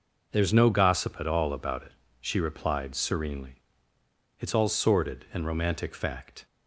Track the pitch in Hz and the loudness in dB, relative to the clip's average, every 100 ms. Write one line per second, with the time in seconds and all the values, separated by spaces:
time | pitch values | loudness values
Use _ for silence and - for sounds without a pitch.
0 | _ _ _ 107 95 110 117 101 95 90 | _ _ _ 0 4 6 6 6 4 4
1 | - - 78 82 78 69 69 64 - _ | -2 -6 -2 0 0 -2 -4 -6 -10 _
2 | _ _ - 98 80 - 82 73 67 67 | _ _ -6 -2 -4 -2 -2 -2 -4 -6
3 | - 85 76 71 65 65 _ _ _ _ | -4 -2 -4 -6 -10 -18 _ _ _ _
4 | _ _ _ _ 107 113 107 - - 98 | _ _ _ _ -2 0 2 2 4 4
5 | 76 65 - 92 80 82 85 82 82 - | 2 -6 -10 -6 -4 -2 -2 -2 -6 -6
6 | 78 69 - - - _ | -6 -6 -14 -20 -20 _